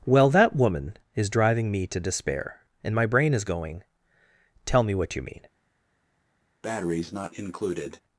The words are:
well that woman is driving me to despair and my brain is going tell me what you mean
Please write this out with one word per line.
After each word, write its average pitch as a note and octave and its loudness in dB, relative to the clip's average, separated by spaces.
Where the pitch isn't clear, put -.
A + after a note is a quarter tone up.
well C3+ 6
that G#3 6
woman F#2+ 0
is G#2 0
driving A2+ 2
me F#2+ -2
to F#2+ -6
despair - -6
and G#2+ -2
my A2+ 2
brain C3 2
is G2+ -2
going E2+ -6
tell B2 2
me G2+ 0
what F2+ -2
you B1+ -6
mean - -14